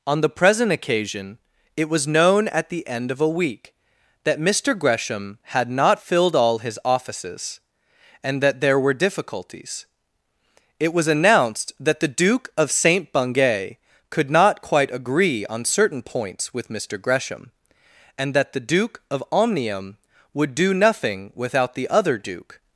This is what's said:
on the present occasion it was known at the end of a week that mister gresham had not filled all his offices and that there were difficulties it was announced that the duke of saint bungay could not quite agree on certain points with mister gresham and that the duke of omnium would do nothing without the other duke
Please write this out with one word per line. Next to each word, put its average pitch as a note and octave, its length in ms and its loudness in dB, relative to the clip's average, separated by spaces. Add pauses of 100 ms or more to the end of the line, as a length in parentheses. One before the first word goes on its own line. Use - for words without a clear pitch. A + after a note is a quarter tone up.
on D3+ 140 0
the E3 80 2
present G#3+ 420 4
occasion G#2+ 680 -4 (400)
it D#3 120 -2
was D#3 180 0
known F3+ 400 4
at D#3+ 220 -4
the E3+ 180 -8
end B2 240 -6
of C3 100 -4
a D#3 80 2
week D#3+ 440 -6 (500)
that C#3+ 160 0
mister G3+ 340 0
gresham A2+ 680 -2
had B2 260 -2
not C#3 340 2
filled F3 320 2
all A#2 240 2
his A2 240 -10
offices A#2+ 760 -6 (640)
and C3+ 180 -4
that C3+ 200 2
there C#3 180 4
were C3+ 140 2
difficulties - 920 -6 (920)
it D#3+ 140 0
was E3+ 140 2
announced D#3 720 2
that D3+ 200 0
the D#3+ 80 0
duke F#3 500 0
of D3+ 140 0
saint E3+ 420 0
bungay B2 640 0 (320)
could C#3+ 220 -2
not F#3 300 4
quite C#3+ 300 0
agree B2+ 540 -2
on A2+ 200 -10
certain D#3+ 360 0
points - 500 -8
with A#2+ 180 -8
mister G#2+ 280 -8
gresham B2 540 -4 (680)
and C#3 160 -4
that C3+ 200 0
the C#3 60 -4
duke E3 420 -2 (100)
of C3+ 200 -4
omnium A#2 680 -2 (360)
would C#3+ 220 -2
do F#3 180 2
nothing B2+ 640 0
without B2 400 -2
the B2+ 140 -6
other F3+ 280 2
duke - 440 -14 (140)